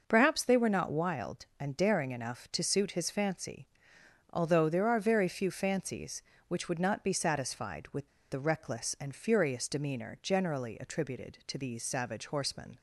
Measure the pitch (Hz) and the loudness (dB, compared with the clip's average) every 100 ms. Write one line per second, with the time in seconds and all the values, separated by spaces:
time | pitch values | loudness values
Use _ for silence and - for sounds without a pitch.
0 | _ 226 285 - - 247 233 190 - 147 | _ 8 8 4 4 4 6 2 0 0
1 | 175 143 98 - - _ 143 131 196 196 | 0 -2 -4 -8 -16 _ -6 2 4 4
2 | 131 123 117 123 - - 170 190 202 180 | 0 -4 -6 -8 -8 -4 0 0 0 -2
3 | 165 - 202 175 - - - _ _ - | -2 0 -2 -2 -8 -12 -18 _ _ -20
4 | - _ _ - 165 170 156 170 220 233 | -20 _ _ -2 4 6 6 4 2 2
5 | 208 220 180 - 190 - 196 190 - 104 | 4 4 2 0 -4 0 0 0 -2 -8
6 | 78 - _ _ _ 175 - 165 180 - | -8 -12 _ _ _ -4 -2 0 0 0
7 | 196 180 175 143 127 - 107 76 - 143 | -2 0 2 0 -2 -6 -8 -8 -8 -10
8 | - _ _ 135 147 156 - 123 - - | -10 _ _ -2 0 -2 -4 -6 -6 -6
9 | 143 - - 226 156 123 - 147 143 127 | -8 -6 2 4 2 0 -4 -2 -2 -4
10 | 107 - - 190 185 139 120 - - - | -8 -10 0 0 2 -2 -4 -8 -8 -4
11 | 147 123 90 - - 139 135 117 - 139 | -4 -6 -10 -14 -12 -8 -6 -6 -4 -4
12 | 120 110 - 147 135 - - - | -4 -8 -4 -4 -4 -6 -14 -16